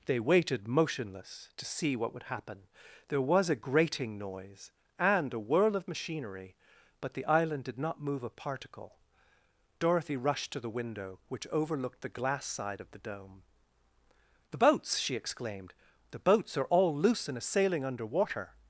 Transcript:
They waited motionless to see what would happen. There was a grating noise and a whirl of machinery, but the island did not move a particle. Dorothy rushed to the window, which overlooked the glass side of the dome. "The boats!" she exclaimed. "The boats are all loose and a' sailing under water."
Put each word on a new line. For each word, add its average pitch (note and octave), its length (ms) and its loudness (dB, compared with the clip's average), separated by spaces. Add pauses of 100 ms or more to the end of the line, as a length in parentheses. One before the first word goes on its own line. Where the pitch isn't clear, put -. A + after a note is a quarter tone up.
They B2+ 140 2
waited B2+ 480 4
motionless A2+ 880 -2
to - 80 -10
see C#3+ 300 -2
what A2+ 180 -2
would A#2+ 100 -14
happen. G#2 400 -10 (460)
There C#3 120 0
was E3+ 280 4
a D#3 60 4
grating B2+ 640 0
noise G2 540 -10 (260)
and F3 360 2
a A#2 60 -4
whirl E3+ 360 2
of F#3 120 -4
machinery, G#2+ 680 -8 (440)
but D3 140 -6
the - 120 -6
island D#3 400 2
did A#2 140 -8
not D3+ 220 -4
move C#3+ 220 -4
a A#2 80 -6
particle. - 680 -10 (800)
Dorothy E3 380 2
rushed C#3 360 0
to C3+ 80 -6
the A2+ 100 -6
window, G#2 580 -6
which - 200 -8
overlooked D3+ 540 -2
the C3 60 -8
glass C3 380 -2
side G2+ 340 -6
of F#2+ 100 -16
the G#2 80 -18
dome. G2 440 -12 (1080)
"The C3+ 80 -10
boats!" - 400 6
she - 180 -2
exclaimed. G2+ 560 -8 (380)
"The - 80 -10
boats G3 380 4
are C3+ 100 0
all E3+ 300 4
loose G#3 320 2
and B2+ 100 -6
a' - 20 -6
sailing F#3 440 2
under A#2+ 200 -4
water." A2+ 500 -2 (140)